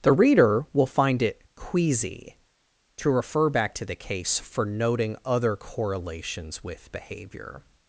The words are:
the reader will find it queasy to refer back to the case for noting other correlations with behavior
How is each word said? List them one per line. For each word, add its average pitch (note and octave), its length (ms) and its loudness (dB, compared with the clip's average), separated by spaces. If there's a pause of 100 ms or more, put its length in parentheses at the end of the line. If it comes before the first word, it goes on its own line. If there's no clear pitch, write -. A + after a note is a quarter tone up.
the E3+ 100 6
reader D3+ 600 6
will C3+ 140 4
find C3+ 340 2
it - 220 -2 (120)
queasy C#3+ 800 -2 (600)
to - 120 0
refer D3 400 0
back A#2+ 260 -2
to A2+ 100 -8
the F#2+ 100 -6
case - 440 -4
for - 260 -4
noting A2 500 -2 (100)
other A#2+ 300 0
correlations F2 1080 -8
with - 280 -12
behavior - 720 -14 (240)